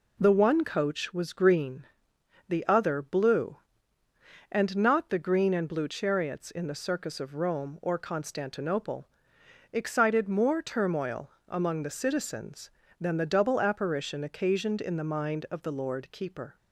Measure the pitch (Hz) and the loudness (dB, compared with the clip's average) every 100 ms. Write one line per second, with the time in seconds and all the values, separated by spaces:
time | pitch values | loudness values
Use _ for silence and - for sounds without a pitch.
0 | _ _ 202 196 214 320 311 170 147 - | _ _ 4 6 6 4 2 0 -2 -4
1 | - 175 170 - 190 175 135 131 - _ | -6 -6 -6 4 6 6 2 -8 -18 _
2 | _ _ _ _ - 170 - 214 190 143 | _ _ _ _ -4 -2 4 4 4 -2
3 | 143 185 220 208 117 - _ _ _ _ | 0 2 4 4 0 -10 _ _ _ _
4 | _ _ - - _ 208 196 98 226 311 | _ _ -20 -20 _ 0 2 4 4 4
5 | - 185 170 185 196 180 160 160 151 - | 2 -4 2 4 4 2 0 -2 -4 -2
6 | 196 196 151 - - 170 160 147 - 180 | 0 0 -2 -6 -10 -6 -6 -6 -4 -4
7 | 170 - 139 143 180 156 143 160 175 175 | -4 -8 -8 -2 -2 -2 -6 -6 -4 -4
8 | - 160 151 - 139 - 147 208 214 131 | -4 -6 -6 -8 -8 -6 -2 -2 -2 -8
9 | - _ _ _ - - _ - - - | -10 _ _ _ -20 -20 _ -6 -4 2
10 | 220 220 196 196 240 320 - 240 190 160 | 4 2 0 2 2 0 -2 -2 0 0
11 | 131 113 143 _ _ 180 175 160 147 - | -2 -4 -10 _ _ -2 -2 -2 -6 -4
12 | 262 285 - 113 110 - - _ _ _ | -2 -2 -4 -10 -12 -16 -20 _ _ _
13 | 175 165 160 190 208 247 202 208 190 143 | -2 -2 2 2 2 2 0 0 -2 -2
14 | - 147 147 - 185 190 214 208 - 165 | -4 -8 -10 -4 0 0 0 -4 -4 -4
15 | 156 151 151 156 - 170 165 139 135 131 | -2 -2 -2 -4 -6 -8 -6 -4 -4 -6
16 | 131 - 185 160 127 _ _ | -8 -10 -10 -8 -14 _ _